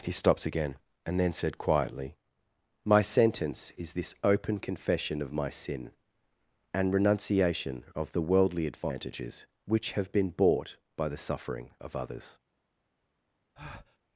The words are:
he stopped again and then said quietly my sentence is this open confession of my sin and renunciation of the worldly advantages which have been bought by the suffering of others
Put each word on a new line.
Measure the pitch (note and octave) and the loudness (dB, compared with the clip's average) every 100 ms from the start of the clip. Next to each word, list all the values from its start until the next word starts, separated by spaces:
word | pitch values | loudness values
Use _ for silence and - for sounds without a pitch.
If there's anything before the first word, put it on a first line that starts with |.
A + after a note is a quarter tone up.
he | - | -2
stopped | F2 F#2 E2 | 2 4 2
again | D#2+ D#2+ D2+ C2 _ _ | 0 -2 -4 -6 _ _
and | - F2+ | -4 0
then | F2+ | 0
said | E2 D#2+ - | 0 -4 -2
quietly | - D2+ A#1+ B1 C2+ - _ _ _ _ _ _ | 2 2 0 -6 -10 -12 _ _ _ _ _ _
my | G#2 G#2+ | 4 4
sentence | G2+ - A2+ - D#2 C#2+ - - | 6 4 4 2 -4 -6 -12 -8
is | E2+ | -6
this | F2+ E2+ - | -4 -6 0
open | G2+ G2+ - G#2 | 2 2 0 -4
confession | - G2 - E2+ - D2+ | -4 -4 0 0 -2 -4
of | C#2 | -4
my | D2+ C#2 | -4 -2
sin | - - C#2 A#1+ _ _ _ _ _ _ _ _ | -2 -4 -6 -8 _ _ _ _ _ _ _ _
and | F#2+ F#2+ | 0 2
renunciation | G2 G2+ G#2 - G2 F2+ E2 C#2 B1+ B1 | 4 4 2 2 2 2 0 -6 -8 -8
of | D#2+ D#2 | -6 -2
the | F2+ | -2
worldly | D#2+ F#2+ F#2+ E2+ D#2 | 4 4 4 2 -4
advantages | - D#2+ C2+ - G1+ A#1 - - _ | -4 -6 -6 -8 -8 -10 -10 -16 _
which | - A2 - | -2 -2 0
have | - F#2+ | -4 0
been | G#2 F#2 | 0 0
bought | - F#2+ C#2 - - _ - | 4 4 4 -2 -18 _ -4
by | D2+ | -4
the | D2 | -2
suffering | - C#2+ - A#1+ B1 _ | -4 -4 -6 -8 -10 _
of | - | -8
others | C#2 B1 A#1 - - _ _ _ _ _ _ _ _ _ _ _ - - - - _ _ | -8 -6 -10 -12 -20 _ _ _ _ _ _ _ _ _ _ _ -18 -16 -16 -20 _ _